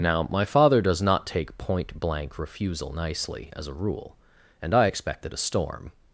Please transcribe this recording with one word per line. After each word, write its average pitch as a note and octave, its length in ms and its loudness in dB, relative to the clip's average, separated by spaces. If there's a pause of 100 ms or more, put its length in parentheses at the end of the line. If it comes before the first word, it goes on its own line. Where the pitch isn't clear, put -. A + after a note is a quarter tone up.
Now, E2 300 2
my G2+ 140 2
father C#3 360 6
does F2+ 180 2
not F#2+ 280 2
take - 320 -4
point F2+ 400 -4
blank D2+ 400 -4
refusal D#2 520 -4
nicely D#2 600 -6
as - 140 -10
a C#2 60 -10
rule, F#2 440 -4 (420)
and E2+ 140 -2
I A#2 140 6
expected - 480 -4
a - 40 -8
storm. - 540 -4 (220)